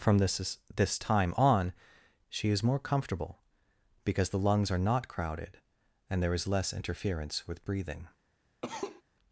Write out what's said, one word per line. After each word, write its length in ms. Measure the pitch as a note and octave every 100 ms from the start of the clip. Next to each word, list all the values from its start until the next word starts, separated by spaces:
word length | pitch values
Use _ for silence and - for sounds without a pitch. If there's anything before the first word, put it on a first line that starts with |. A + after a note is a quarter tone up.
From 160 | - G2+
this 400 | F#2+ - F#2 - _
this 220 | - G2 -
time 340 | - G#2+ F2 -
on 360 | C3+ G#2+ F2+ - - - _ _ _
she 220 | - G#2+
is 140 | G#2
more 160 | A#2 C3+
comfortable, 580 | - C#3 - F2 E2 - _ _ _ _ _ _
because 260 | - G2 F2+
the 140 | G2
lungs 280 | G2+ G#2 G2
are 120 | F2+
not 240 | F#2+ B2 -
crowded, 520 | - E2 D#2+ E2+ - _ _ _ _ _
and 140 | F#2+
there 100 | F2
is 140 | F2 G2
less 260 | G2 F#2
interference 720 | F#2+ F2 F2 G#2 E2+ D2+ - -
with 160 | E2
breathing. 440 | - G2 F2+ D2+ E2+ _ _ _ _ _ - - - - _ _ _